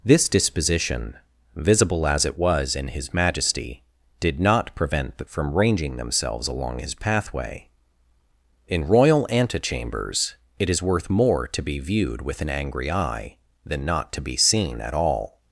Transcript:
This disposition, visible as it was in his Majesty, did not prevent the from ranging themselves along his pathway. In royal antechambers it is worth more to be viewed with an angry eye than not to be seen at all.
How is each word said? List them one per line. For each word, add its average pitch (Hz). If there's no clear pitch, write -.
This 147
disposition, 78
visible 87
as 73
it 78
was 82
in 69
his 67
Majesty, 73
did 78
not 104
prevent 71
the -
from 73
ranging 90
themselves 60
along 64
his 67
pathway. 101
In 82
royal 127
antechambers 80
it 92
is 87
worth 90
more 98
to -
be 71
viewed 69
with 64
an 76
angry 69
eye 64
than 71
not 82
to -
be 64
seen 71
at 57
all. 71